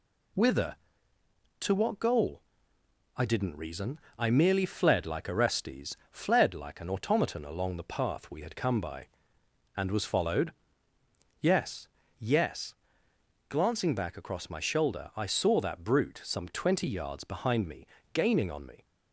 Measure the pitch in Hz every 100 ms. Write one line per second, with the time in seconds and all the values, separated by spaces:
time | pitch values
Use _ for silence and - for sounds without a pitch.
0 | _ _ _ - 247 151 80 - _ _
1 | _ _ _ _ _ _ - 196 220 214
2 | 226 247 101 - _ _ _ _ _ _
3 | _ - 123 110 92 73 80 87 101 156
4 | - - 113 123 175 196 190 - 170 101
5 | 80 80 - 92 120 - - 67 69 -
6 | _ - - 240 139 80 73 - 87 95
7 | - 220 156 - 73 82 92 87 - -
8 | 123 80 - 76 78 - 127 120 80 67
9 | - _ _ _ _ _ _ - 92 104
10 | - 98 82 98 165 _ _ _ _ _
11 | _ _ _ _ 156 180 - - - _
12 | _ _ 107 151 139 - - _ _ _
13 | _ _ _ _ _ 143 202 226 175 104
14 | 87 - - 90 - 78 - 151 151 78
15 | - - 101 - - 214 92 85 87 139
16 | 107 - - - 87 - 180 196 160 92
17 | 71 69 - 92 127 120 87 69 - -
18 | _ - 208 208 92 73 65 - _ _
19 | _